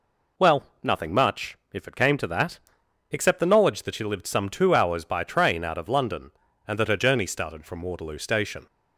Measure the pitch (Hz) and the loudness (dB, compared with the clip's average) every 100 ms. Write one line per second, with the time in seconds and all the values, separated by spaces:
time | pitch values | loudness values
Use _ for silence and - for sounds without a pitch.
0 | _ _ _ _ 180 143 - _ 131 98 | _ _ _ _ 4 4 -2 _ -2 -2
1 | 80 104 127 - - - _ 98 - - | 0 2 2 0 -14 -14 _ -12 -12 0
2 | 131 143 98 85 160 - _ _ _ _ | 2 2 -2 -2 -4 -6 _ _ _ _
3 | _ 151 - 175 175 214 180 104 - - | _ 0 0 2 4 6 4 0 -10 -6
4 | 107 101 - 113 98 - 185 147 92 85 | -6 -6 -2 -2 -2 0 4 4 4 0
5 | - 87 87 - 170 85 85 82 82 139 | -2 -4 -2 2 2 2 -4 -6 -2 -2
6 | 123 80 67 _ _ _ - 107 107 101 | -2 -6 -10 _ _ _ -8 -2 0 2
7 | 123 135 92 - 85 78 - 87 87 87 | 2 2 -2 -6 -8 -8 -12 -10 -8 -8
8 | 80 76 - 110 104 - - _ _ | -8 -10 -2 -2 -2 -8 -16 _ _